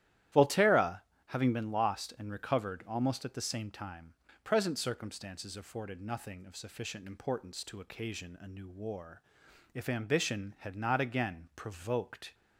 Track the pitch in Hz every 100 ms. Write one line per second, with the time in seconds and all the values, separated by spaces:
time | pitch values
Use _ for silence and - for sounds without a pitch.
0 | _ _ _ 147 139 - 214 160 87 95
1 | _ _ - 127 131 117 110 107 110 98
2 | - - 104 101 - 131 104 92 - 113
3 | 131 131 123 - - 117 107 - 101 82
4 | 82 _ _ - - 220 190 143 127 113
5 | 107 - 98 92 101 98 - 117 104 90
6 | 104 117 - 90 95 - 104 - 113 107
7 | 95 98 - 123 92 - - 101 - -
8 | 113 101 87 87 95 95 92 92 107 98
9 | 82 85 _ _ - - _ 123 127 120
10 | 107 151 - 107 98 - 104 98 113 127
11 | 127 127 113 82 82 - 110 87 92 123
12 | 92 - - _ _